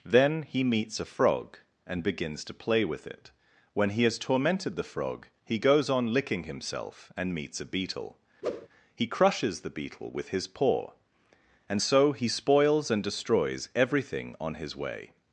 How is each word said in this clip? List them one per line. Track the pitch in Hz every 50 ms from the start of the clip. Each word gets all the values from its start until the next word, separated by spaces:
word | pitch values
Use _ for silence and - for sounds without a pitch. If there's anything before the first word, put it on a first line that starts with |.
| _
Then | 90 101 123 135 143 156 160 147
he | - - 131 131
meets | 127 117 110 110 110 - -
a | 85
frog | - - - 135 104 71 64 58 - - - _ _ _ _ _
and | - 92 87
begins | 82 101 85 78 85 78 76 73 -
to | - -
play | _ - 113 113 113 107
with | 80 73 - -
it; | - - _ _ - _ _ _ _ _ _ _ _ _
when | 101 101 101
he | 101 113
has | 120 113 110
tormented | - - - 131 127 135 160 185 190 - 139 90
the | 85 -
frog | - - 78 69 65 64 62 - _ _ _ _
he | - 113 107
goes | 95 131 143 156 127 -
on | 135 127 120 113
licking | 113 139 131 - 113 90 -
himself | 80 71 65 - - 67 64 55 52 - - - - -
and | - 92 92 90
meets | 80 71 - - -
a | 73
beetle; | - - 92 92 87 - 64 53 - - _ _ _ _ _ - - - - - _ _ _ _ _ _
he | - 120 -
crushes | - - 185 196 190 - 147 110 87 -
the | - 80
beetle | - 80 71 67 - - - 58
with | 62 71 - -
his | - 95 -
paw... | - _ - 143 127 85 58 - - - _ _ _ _ _ _ _ _ _ _ _ _ _ _ _
and | 101 104
so | - - 139 135 143 147
he | 135 117 123 110
spoils | - - - 139 139 143 147 147 151 151 143 -
and | 113 104
destroys | 92 101 - - - - 117 98 76 65 65 65 - - _
everything | 117 131 120 139 143 123 - - 67 62 62 - _
on | 78 80 78
his | 80 80 71 69
way. | 69 69 65 58 52 52 - _ _ _ _